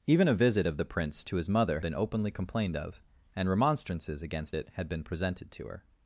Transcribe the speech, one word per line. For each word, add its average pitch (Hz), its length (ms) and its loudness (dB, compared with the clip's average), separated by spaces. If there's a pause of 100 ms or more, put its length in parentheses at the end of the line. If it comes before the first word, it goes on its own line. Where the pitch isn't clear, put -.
Even 165 200 6
a 139 60 4
visit 104 320 4
of 80 120 2
the 82 80 0
prince - 380 -2
to - 120 -4
his 82 120 0
mother 95 340 2
been 82 140 -2
openly 107 360 0
complained 95 460 -4
of, - 260 -8 (340)
and 92 120 0
remonstrances 95 720 0
against 78 340 -4
it 78 200 -4
had 87 140 -6
been 80 160 -4
presented 92 480 -4
to - 140 -10
her. - 180 -12 (220)